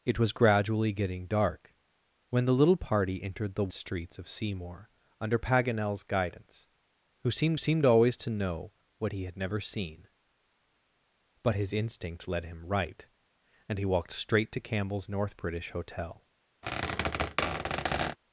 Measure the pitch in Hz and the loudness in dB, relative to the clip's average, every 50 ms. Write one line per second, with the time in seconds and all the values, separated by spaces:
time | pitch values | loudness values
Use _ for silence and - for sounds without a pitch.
0 | _ 131 107 - 113 107 - - 120 110 101 101 104 107 110 107 110 110 101 101 | _ 0 2 2 2 2 4 6 8 8 8 6 4 2 0 2 2 0 0 0
1 | 104 90 92 90 90 87 107 107 107 92 - - _ - _ _ _ _ _ _ | -2 -2 -2 -6 -4 0 2 4 4 2 0 -4 _ -20 _ _ _ _ _ _
2 | _ _ _ _ _ _ 123 123 123 127 127 127 147 170 190 180 - - 110 104 | _ _ _ _ _ _ 0 2 4 4 6 6 6 6 6 2 2 0 2 2
3 | 95 92 95 90 - 98 90 - 110 101 98 - 104 95 - - - - 98 87 | 2 0 -2 -4 -6 -8 -4 -4 -4 -4 0 -2 -2 -2 -2 -10 -8 -6 -6 -6
4 | 82 - - - 90 - - - 117 104 98 92 87 87 87 87 104 _ _ _ | -6 -8 -12 -16 -12 -12 -8 -6 -4 -4 -4 -6 -8 -10 -12 -14 -18 _ _ _
5 | _ _ _ _ 110 107 120 113 - - 127 127 123 123 113 110 107 104 104 98 | _ _ _ _ -2 0 0 0 2 4 4 4 4 2 -2 0 0 -2 -2 -4
6 | - - 104 95 92 87 - - - _ - - _ _ _ _ _ _ _ _ | -4 -2 0 0 0 0 -4 -12 -20 _ -20 -20 _ _ _ _ _ _ _ _
7 | _ _ _ _ - 127 - - 151 160 160 151 - 147 156 160 143 127 117 113 | _ _ _ _ -2 -2 0 2 0 0 0 0 0 0 2 4 6 8 8 8
8 | 117 123 120 - - 120 110 104 98 92 85 80 87 107 _ _ _ _ _ _ | 6 6 2 0 -6 -4 -2 -2 -2 -2 -2 -4 -8 -12 _ _ _ _ _ _
9 | 107 101 101 98 92 90 85 95 95 90 104 107 - - - 117 95 80 78 78 | -4 -4 -4 -4 -6 -8 -6 -6 -4 -2 -2 -4 -4 -4 -6 -6 -6 -6 -8 -16
10 | 82 _ _ _ _ _ _ _ _ _ _ _ _ _ _ _ _ _ _ _ | -20 _ _ _ _ _ _ _ _ _ _ _ _ _ _ _ _ _ _ _
11 | _ _ _ _ _ _ _ _ - 123 101 101 101 95 104 107 110 113 - - | _ _ _ _ _ _ _ _ 0 0 2 2 -2 0 0 -2 -2 -2 -6 -8
12 | 90 85 85 82 - - 87 85 82 82 85 82 85 87 101 98 87 80 - - | -8 -8 -8 -8 -6 -4 -4 -4 -4 -6 -12 -12 -4 -2 0 0 0 -2 -8 -18
13 | - _ _ _ _ _ _ _ _ _ _ _ _ - 107 98 98 95 92 87 | -20 _ _ _ _ _ _ _ _ _ _ _ _ -6 -4 -2 0 2 2 0
14 | 85 - - - - - 117 110 110 - - 127 - - - 104 98 98 101 101 | 0 -2 -10 -10 -2 2 2 2 2 0 -6 -10 -6 -2 -2 -2 -2 -2 -4 -6
15 | 95 - 101 98 104 101 - - - 85 82 85 - - - 87 85 - - - | -6 -4 -2 -2 -2 -2 -4 -6 -6 -4 -4 -4 -8 -6 -8 -8 -8 -6 -8 -8
16 | 82 80 - - _ _ _ _ _ _ _ _ - - - - - - - - | -8 -8 -10 -16 _ _ _ _ _ _ _ _ -8 -6 -4 -4 -4 -4 -4 -4
17 | - - - - - - - - - - 64 64 - - - - - - - - | -4 -4 -2 -2 -4 -2 -2 -2 -2 -2 -4 -4 -4 -4 -4 -4 -2 -2 0 0
18 | - 50 - _ _ _ | -2 -4 -4 _ _ _